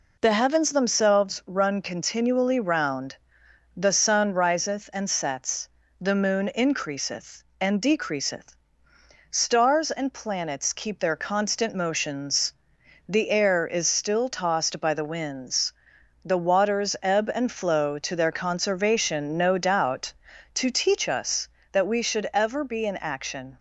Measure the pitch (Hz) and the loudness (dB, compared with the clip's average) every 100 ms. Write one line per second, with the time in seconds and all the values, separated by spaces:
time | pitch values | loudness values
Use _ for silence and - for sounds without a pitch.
0 | _ _ 226 214 262 320 302 285 240 - | _ _ 4 6 4 4 4 2 2 4
1 | 214 202 196 - - 185 196 202 - 175 | 6 6 4 -4 -4 0 2 0 -4 -4
2 | - 226 240 254 254 262 185 165 147 131 | -2 0 2 2 2 2 2 2 2 -2
3 | 135 - _ _ _ _ _ - 196 185 | -8 -14 _ _ _ _ _ 0 2 2
4 | - 208 208 180 175 175 202 208 - 196 | 2 4 2 2 2 2 -2 -6 -8 -6
5 | 196 - 147 131 - - - _ _ _ | -4 -2 -2 -4 -6 -8 -10 _ _ _
6 | 180 202 196 190 202 - 262 269 - 139 | 0 2 2 2 -2 0 0 0 -4 -6
7 | - 110 - - _ _ 190 202 262 302 | -6 -8 -12 -20 _ _ 0 2 0 0
8 | - 147 - - - _ _ _ _ _ | -2 -4 -4 -8 -16 _ _ _ _ _
9 | _ - _ - - 240 247 302 311 - | _ -20 _ -4 2 4 6 4 0 -4
10 | 269 - 220 190 165 139 - - 214 196 | -4 -6 -6 -4 -4 -4 -4 -4 -8 -2
11 | 170 156 - 208 208 - 226 185 170 156 | -2 -2 -2 -2 -2 -2 -2 -2 -2 -2
12 | 151 139 143 - - _ _ _ _ - | -4 -6 -2 -2 -2 _ _ _ _ -20
13 | - 202 - 208 202 175 165 175 165 - | -2 -2 2 2 4 2 0 -2 -2 -2
14 | - 214 254 - 175 160 156 170 160 151 | 0 0 -2 -2 0 0 -2 -2 -2 -2
15 | 151 165 151 135 123 - - _ _ _ | -4 -4 -6 -8 -6 -4 -4 _ _ _
16 | _ _ - 185 170 185 208 202 202 - | _ _ -2 0 4 4 4 0 -2 -2
17 | 185 196 220 - 247 - 180 156 147 147 | 2 2 2 -2 -2 -2 0 2 0 -2
18 | - 170 160 - 180 175 208 185 208 226 | -6 0 0 0 -4 -2 -2 0 2 2
19 | - 151 147 160 180 185 180 196 135 131 | 0 -2 -2 0 2 2 2 2 2 -2
20 | - - - - - - 254 247 381 403 | -8 -14 -20 -20 -12 -4 -2 0 0 0
21 | - 127 - - - _ _ 196 190 233 | 0 -2 -2 -6 -6 _ _ 0 0 0
22 | 220 220 202 202 220 269 277 226 214 185 | -2 -4 0 0 0 -2 -4 -4 -4 -4
23 | 160 135 - 139 131 135 | -6 -6 -8 -10 -12 -16